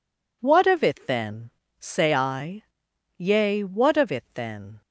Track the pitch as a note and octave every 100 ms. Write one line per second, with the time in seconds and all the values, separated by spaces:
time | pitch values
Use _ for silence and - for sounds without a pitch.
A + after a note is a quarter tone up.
0 | _ _ _ _ B3+ E4 F#4+ F4+ F3+ -
1 | - B2 G#2+ A2 A#2 _ _ _ - -
2 | D#3 C#3+ C3 C3+ D3+ G#3 _ _ _ _
3 | _ _ F3+ G#3+ G#3 G#3 G3 F#3+ C4+ D4+
4 | B3 C3 _ - A2+ G#2+ G2 G#2+ _